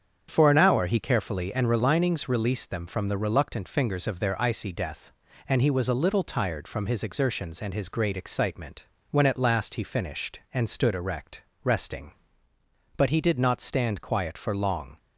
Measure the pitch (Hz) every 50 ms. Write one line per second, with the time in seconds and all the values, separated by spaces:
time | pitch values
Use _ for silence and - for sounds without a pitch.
0 | _ _ _ _ _ - - - 156 147 143 147 175 190 151 113 92 87 110 113
1 | - - 131 110 - - 110 92 87 92 - 131 123 117 117 113 113 131 156 170
2 | 175 175 175 151 - - 127 117 110 120 131 - - - - 87 85 82 - 113
3 | 101 101 104 98 107 107 107 135 147 - - 110 92 - - 151 131 110 98 90
4 | - 110 92 87 107 98 95 - 120 123 113 - - 101 85 98 90 78 76 -
5 | - - _ _ _ _ - - - - 135 127 127 147 131 131 117 123 123 127
6 | 151 185 214 202 170 - - - 104 92 82 76 - - - 113 101 92 123 107
7 | - 95 - - 139 127 - - 92 85 80 - 110 101 90 107 98 - - 117
8 | 110 104 98 95 - - - - 120 98 - - 80 71 - - - _ _ _
9 | _ _ - 147 143 139 127 123 127 120 117 113 - - - - 104 - - 127
10 | 98 76 - - - - - - _ _ - 131 117 104 - - - 120 95 90
11 | 87 95 87 73 - _ - - _ _ _ _ _ 127 117 101 - - - 67
12 | 73 71 - _ _ _ _ _ _ _ _ _ _ _ _ _ _ _ _ -
13 | 139 123 143 165 - 170 156 123 127 127 123 - - - - 135 123 117 107 92
14 | - - 117 101 92 80 - - - 117 101 101 101 98 92 78 71 64 67 _
15 | _ _ _